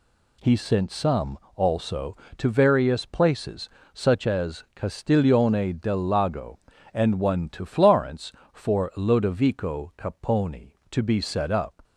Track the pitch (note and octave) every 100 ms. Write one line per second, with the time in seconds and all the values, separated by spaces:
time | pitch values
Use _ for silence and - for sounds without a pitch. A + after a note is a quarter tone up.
0 | _ _ _ _ A#2+ A#2 - G#2+ F#2 -
1 | D3+ B2+ C#2 C2+ _ - F#2 E2+ - C#2
2 | C#2 - - - B2+ A2+ C3+ C3+ B2+ B2
3 | - - E3+ C#3 - A2+ - _ _ -
4 | C#3 A#2+ A#2 G2 E2+ D#2+ - - G#2 -
5 | - D3+ C3+ B2 A#2 G#2+ G2 E2+ G#2+ G2
6 | F#2 G#2 G2 D2 A#1+ - _ _ - A#2
7 | A2+ G2 G2 F#2 E2 - F#2+ - G3 D#3+
8 | C2 E2 - _ _ - - G2+ F#2 -
9 | G2+ A#2 G2+ F2+ C3+ - F#2 D2 D2 -
10 | - - - A2 F#2+ D2+ C#2+ _ _ -
11 | A2 A2 - - D2+ G#2+ C#2+ _ _